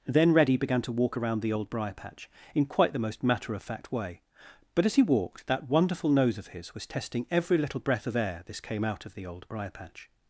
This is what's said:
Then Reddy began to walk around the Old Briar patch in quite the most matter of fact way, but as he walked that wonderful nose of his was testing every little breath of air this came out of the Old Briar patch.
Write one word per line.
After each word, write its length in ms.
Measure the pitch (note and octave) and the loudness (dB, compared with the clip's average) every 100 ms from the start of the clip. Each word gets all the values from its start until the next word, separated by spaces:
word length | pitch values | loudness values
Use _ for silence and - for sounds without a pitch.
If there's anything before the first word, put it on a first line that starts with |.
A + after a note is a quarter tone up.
Then 280 | - C#3 E3 | 2 4 6
Reddy 240 | D#3+ C#3+ C3 | 6 4 2
began 240 | C3+ B2+ | 2 -2
to 80 | A#2 | -2
walk 280 | A#2 B2 B2+ | -2 0 0
around 240 | A#2 A2 | -2 -2
the 120 | A2 | -2
Old 180 | G#2+ G#2 | -4 -4
Briar 240 | A#2 G#2+ | -6 -6
patch 360 | F#2+ G2 - - - - | -8 -16 -16 -20 -20 -4
in 100 | D3+ | -2
quite 280 | C#3+ - E3+ | 0 2 2
the 60 | C#3 | 2
most 240 | A2+ - | -4 -2
matter 320 | B2 A#2 - | 0 0 -2
of 80 | G2+ | -8
fact 280 | - A2 - | -8 -12 -6
way, 300 | B2 F#2+ F2 _ _ - - _ | -6 -6 -10 _ _ -20 -20 _
but 100 | - | 0
as 100 | G3+ | 4
he 80 | - | 4
walked 440 | G#3+ B2 F2+ - - | 6 4 2 -8 -4
that 220 | C3 B2+ | -4 2
wonderful 420 | D3+ F3+ F3 D#3 | 2 4 2 2
nose 260 | C#3 B2+ G#2 | 4 4 0
of 120 | - | -8
his 260 | F2 E2+ | -14 -12
was 120 | - | -14
testing 400 | - - - A#2+ B2 | -8 -8 -6 -6 -2
every 260 | E3+ E3+ F3 | -2 2 0
little 220 | C#3+ B2 | 0 -4
breath 260 | - A#2+ | -2 -2
of 100 | - | 0
air 280 | A#2 G#2 E2+ | -2 -2 -6
this 140 | - - | -12 -14
came 240 | - G#2+ | -8 -4
out 220 | A2 G2+ | -4 -4
of 100 | G#2 | -12
the 100 | - | -12
Old 220 | F#2 F2 - | -12 -12 -12
Briar 220 | A2 G2 | -10 -10
patch. 400 | - F#2 - - _ | -12 -18 -18 -20 _